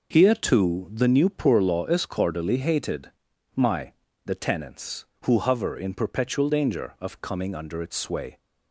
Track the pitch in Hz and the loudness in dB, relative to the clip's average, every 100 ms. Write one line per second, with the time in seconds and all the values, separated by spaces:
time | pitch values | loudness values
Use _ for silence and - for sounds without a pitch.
0 | _ 156 190 220 - 113 90 87 92 110 | _ 6 6 4 2 4 4 0 -6 0
1 | 123 131 185 - 143 113 95 85 82 175 | 4 4 2 2 4 4 4 0 0 -2
2 | - - 90 85 85 127 139 156 - 73 | -2 -2 0 0 -2 -2 -2 -2 -4 -8
3 | - _ _ _ _ - 123 85 64 _ | -10 _ _ _ _ -2 0 0 -8 _
4 | _ _ - 95 - 87 69 - - - | _ _ -8 -4 -4 -4 -6 -14 -14 -16
5 | _ _ - 117 120 127 92 65 95 95 | _ _ 0 2 2 -2 -2 -4 -8 -6
6 | 110 - 123 - 143 147 139 85 64 - | -4 -4 -4 -2 -2 0 -2 -4 -8 -10
7 | 95 - - 92 95 82 78 82 82 - | -12 -10 -8 -6 -6 -6 -8 -8 -8 -10
8 | - 82 65 _ _ _ _ | -6 -6 -6 _ _ _ _